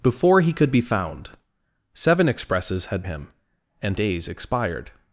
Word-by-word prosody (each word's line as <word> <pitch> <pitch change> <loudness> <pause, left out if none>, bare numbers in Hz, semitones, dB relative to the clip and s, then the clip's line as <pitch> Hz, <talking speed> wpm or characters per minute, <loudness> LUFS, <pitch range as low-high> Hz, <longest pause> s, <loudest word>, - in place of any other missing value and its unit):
Before 175 +10 +5
he 170 -1 +2
could 150 -3 +2
be 125 -2 +4
found, 120 - -4 0.6
seven 170 +2 +4
expresses 95 - -2
had 95 -2 -5
him, 80 -6 -10 0.5
and 100 -3 -3
days 95 -5 -2
expired. - - -4
115 Hz, 140 wpm, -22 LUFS, -, 0.6 s, Before